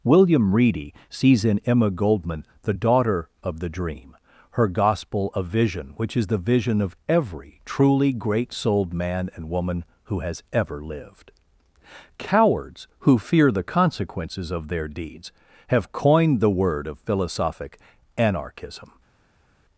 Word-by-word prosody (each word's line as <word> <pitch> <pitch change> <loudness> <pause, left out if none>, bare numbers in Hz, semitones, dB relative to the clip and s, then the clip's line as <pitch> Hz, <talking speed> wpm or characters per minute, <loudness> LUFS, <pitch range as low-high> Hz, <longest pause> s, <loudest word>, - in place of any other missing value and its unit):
William 150 - +6
Reedy 110 -12 +2 0.2
sees 130 -4 +4
in 105 -3 +2
Emma 120 -4 +3
Goldman 85 -5 -1 0.2
the 105 - -1
"daughter 110 -4 +1
of 90 -4 -6
the 90 0 -5
dream, 80 -2 -9 0.3
her 115 -4 +2
gospel 100 +1 -1
a 95 - -2
vision 90 -6 -2
which 115 +1 -5
is 115 -5 +1
the 110 - 0
vision 115 +2 +1
of 95 -3 -4
every 90 - -2
truly 140 0 +3
great 115 0 -3
souled 100 -5 -1
man 90 +1 -4
and 80 -1 -11
woman 90 0 -3 0.2
who - - -5
has - - -7
ever 75 0 -2
lived." 75 -2 -14 0.9
Cowards - - +1
who 130 -4 +6
fear 145 - +4
the - - -2
consequences 95 - -2
of 85 -3 -6
their 80 -2 -5
deeds 80 +3 -12 0.4
have - - 0
coined 155 -2 +4
the 110 -2 +4
word 90 -6 -1
of 75 - -11
philosophic 95 -6 -4 0.4
Anarchism. - - -3
100 Hz, 140 wpm, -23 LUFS, 85-120 Hz, 0.9 s, William